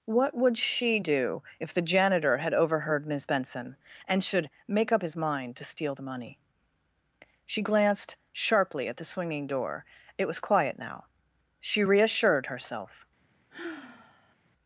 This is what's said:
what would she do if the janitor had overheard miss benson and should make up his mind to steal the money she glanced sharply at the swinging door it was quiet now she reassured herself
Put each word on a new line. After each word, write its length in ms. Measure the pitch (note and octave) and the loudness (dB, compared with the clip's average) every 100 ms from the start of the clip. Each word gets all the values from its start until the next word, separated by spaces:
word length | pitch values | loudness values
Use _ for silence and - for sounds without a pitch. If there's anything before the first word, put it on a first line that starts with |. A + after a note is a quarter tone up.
| - | 2
what 240 | A3+ C4+ | 2 2
would 240 | A#3 B3+ A3+ | 4 2 2
she 420 | - - A#3+ A3 | 0 0 2 2
do 460 | E3+ C#3+ A#2 E2 - - | 2 2 2 -2 -10 -12
if 140 | D3+ | -4
the 80 | - | -2
janitor 560 | E3 F#3 G3 F3+ D3+ B2 | 2 4 4 4 2 2
had 160 | D#3+ | 2
overheard 520 | A#2 D#3+ D#3 D3+ D3 | 2 4 2 0 -2
miss 200 | D3+ C#3+ | 0 -4
benson 520 | - C#3+ B2+ C3 B2 C3+ - - - | -2 -2 -2 -8 -10 -16 -20 -20 -2
and 160 | F#3+ | 0
should 240 | - F#3+ D3+ _ - | 2 0 -2 _ -2
make 240 | G#3 A3+ | 0 2
up 100 | A3 | 0
his 160 | F3 E3 | 0 -2
mind 400 | D#3 C#3+ B2 B2 | -2 -2 -6 -10
to 80 | |
steal 300 | - - D3+ | -10 -6 -6
the 80 | C3+ | -6
money 360 | C3+ B2+ A#2 - _ _ _ _ _ _ _ _ - _ - | -8 -8 -10 -16 _ _ _ _ _ _ _ _ -20 _ -8
she 180 | - | -4
glanced 500 | G#3 G#3+ G#3 G3+ - - _ | 2 4 4 2 -4 -10 _
sharply 580 | - - A3 F#3 D3 A2+ | -4 2 2 2 -4 -6
at 80 | B2 | -4
the 80 | |
swinging 420 | B2 - E3+ D3 C#3 | -4 -4 -4 -4 -4
door 400 | C3+ F2+ C#2+ - - - - | -4 -4 -8 -14 -20 -18 -6
it 80 | F#3+ | -4
was 120 | E3+ | -4
quiet 380 | - G3+ C#3+ - | 2 2 2 -4
now 280 | A#2+ C2+ _ _ _ _ _ _ | -10 -12 _ _ _ _ _ _
she 240 | - G#3+ | -2 0
reassured 680 | G3 G3+ A3 - G#3+ D3 - | 4 6 4 4 4 4 -2
herself 580 | B2+ - A#2 F#2+ - - _ _ _ _ - E4+ D4+ B3+ A#3 - _ _ _ _ _ | -10 -8 -8 -10 -16 -20 _ _ _ _ -12 -10 -10 -16 -20 -20 _ _ _ _ _